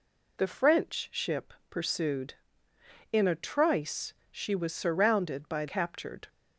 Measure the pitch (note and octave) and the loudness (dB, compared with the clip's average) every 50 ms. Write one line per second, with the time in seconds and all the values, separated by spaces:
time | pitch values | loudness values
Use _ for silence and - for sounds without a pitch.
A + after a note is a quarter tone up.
0 | _ _ _ _ _ _ _ - G3 F#3 - - B3+ D4 D#4+ E4+ - _ - - | _ _ _ _ _ _ _ -4 -4 -4 0 2 4 6 6 6 2 _ -8 -10
1 | - - - - - - C#3 C#3 - _ - _ _ _ - - E3+ - - - | -10 -8 -8 -6 -4 -2 -2 -4 -4 _ -20 _ _ _ -8 -6 -4 -4 -4 -2
2 | E3 D3+ C#3 C3+ C3 C#3 - _ _ _ _ _ _ _ _ _ - - - - | 0 0 0 -2 -4 -8 -12 _ _ _ _ _ _ _ _ _ -20 -20 -20 -20
3 | - _ - A3 G3 F#3 E3+ - - - - D4 D4+ E4+ C4 D#3+ D3 - - - | -8 _ 2 2 4 4 2 0 -6 -4 2 2 4 4 4 0 -2 -4 -8 -10
4 | - - _ _ _ _ - - - - G3+ F#3 E3+ E3 - - - F3 D#3+ E3+ | -10 -12 _ _ _ _ -12 -10 -4 -2 -2 0 -2 -4 -4 -2 -2 -2 2 4
5 | G3+ A3+ A3+ G3+ F#3 E3+ C#3 C#3+ D3+ _ E3 D3+ D3+ D3 - G#3 E3+ - - - | 4 4 4 2 0 -2 -6 -8 -6 _ -4 -4 -4 -4 -2 -2 -2 -2 -4 -10
6 | - - - - - - _ _ _ _ _ | -10 -10 -10 -12 -16 -20 _ _ _ _ _